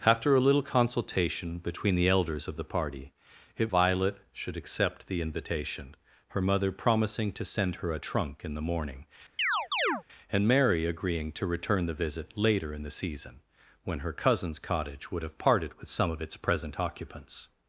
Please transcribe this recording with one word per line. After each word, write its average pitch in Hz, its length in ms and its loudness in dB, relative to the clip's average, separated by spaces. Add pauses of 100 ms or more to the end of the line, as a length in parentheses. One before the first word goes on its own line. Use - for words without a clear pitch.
After 117 300 4
a 135 60 6
little 139 240 4
consultation 92 960 0
between 87 340 0
the 90 140 4
elders 85 400 2
of 80 80 -6
the 78 80 -4
party, 71 500 -4 (420)
it 113 140 0
Violet 92 500 4 (160)
should - 240 -8
accept - 520 -2
the 90 120 -2
invitation, 76 760 -4 (320)
her 95 140 0
mother 95 280 4
promising 110 640 0
to - 120 -6
send 92 320 0
her 85 160 -2
a 78 60 -2
trunk 78 480 -4
in 76 120 -6
the 76 60 -4
morning, 76 440 -2 (1300)
and 101 140 2
Mary 113 400 4
agreeing 82 460 -2
to - 140 -4
return 87 400 0
the 82 140 -4
visit 80 380 -4
later 101 340 2
in 76 120 -6
the 73 80 -6
season, 71 480 -6 (420)
when 82 180 -4
her 80 120 -4
cousin's 90 480 0
cottage 73 500 -4
would 85 140 -4
have - 160 -10
parted 95 400 2
with - 80 -10
some 90 240 0
of 78 100 -6
its - 140 -8
present 82 420 -2
occupants. - 720 -8 (180)